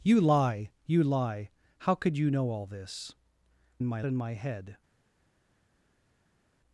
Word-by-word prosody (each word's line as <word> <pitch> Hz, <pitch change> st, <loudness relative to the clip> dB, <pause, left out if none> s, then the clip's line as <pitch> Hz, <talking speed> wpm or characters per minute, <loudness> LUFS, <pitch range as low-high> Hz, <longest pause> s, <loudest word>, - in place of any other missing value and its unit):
"You 225 Hz, +5 st, +7 dB
lie! 135 Hz, -, +3 dB, 0.2 s
you 165 Hz, +1 st, +5 dB
lie! 120 Hz, -8 st, -1 dB, 0.3 s
how 185 Hz, -, +3 dB
could 180 Hz, -4 st, -1 dB
you 150 Hz, 0 st, +2 dB
know 135 Hz, -3 st, +1 dB
all 105 Hz, -3 st, -5 dB
this?" 95 Hz, -1 st, -11 dB, 0.6 s
"In 125 Hz, -, -3 dB
my 115 Hz, -2 st, -3 dB
in 135 Hz, -2 st, -1 dB
my 115 Hz, -2 st, -4 dB
head. 105 Hz, -5 st, -8 dB
125 Hz, 135 wpm, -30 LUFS, 105-145 Hz, 0.6 s, You